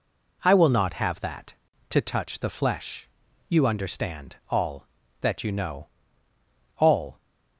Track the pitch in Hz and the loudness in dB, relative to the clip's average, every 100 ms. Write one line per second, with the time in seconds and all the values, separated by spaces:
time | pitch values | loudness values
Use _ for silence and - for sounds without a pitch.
0 | _ _ _ _ 180 196 160 117 95 - | _ _ _ _ 4 6 6 4 2 0
1 | 98 85 87 67 - - _ _ _ 143 | -2 -2 -6 -6 -12 -20 _ _ _ -2
2 | - 117 - - 107 - 131 98 - - | 0 -4 -4 -6 -6 -2 -2 -2 -8 -12
3 | - _ _ _ _ 165 127 104 95 - | -16 _ _ _ _ 2 2 0 -4 -4
4 | 95 78 67 - _ 117 85 71 _ _ | -6 -6 -14 -18 _ -2 -2 -6 _ _
5 | _ _ 120 - 107 101 85 71 73 _ | _ _ -4 -2 -4 -4 -4 -6 -14 _
6 | _ _ _ _ _ _ _ _ 160 110 | _ _ _ _ _ _ _ _ 2 2
7 | 71 - _ _ _ | -2 -14 _ _ _